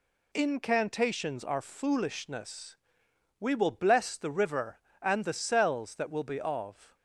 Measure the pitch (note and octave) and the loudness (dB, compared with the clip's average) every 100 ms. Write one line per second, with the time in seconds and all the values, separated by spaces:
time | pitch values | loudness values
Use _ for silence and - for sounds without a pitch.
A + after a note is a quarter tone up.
0 | _ _ _ - D4 C#4 - A#3 G#3+ - | _ _ _ 0 0 0 2 2 2 0
1 | G3+ - D#3+ C3 - C#3 - - C#4 C#4 | 0 0 -4 -6 -4 -4 -4 -4 0 2
2 | E3 - - B2 G#2+ - - - _ _ | 0 -4 -8 -10 -10 -14 -16 -20 _ _
3 | _ _ _ _ A3 C4+ F3+ - F#3 B3 | _ _ _ _ -2 2 2 4 6 6
4 | - - D#3+ D3+ G3+ D3 A2+ - _ _ | 4 -6 -4 0 0 0 -2 -10 _ _
5 | F#3+ G3+ F3 - - A#3 G3 B2+ A2 - | 0 0 0 -4 2 4 4 2 -6 -8
6 | D3 D3+ C#3+ C#3 D#3+ C#3 G2+ - - _ | -4 -4 -4 -4 -4 -4 -6 -14 -20 _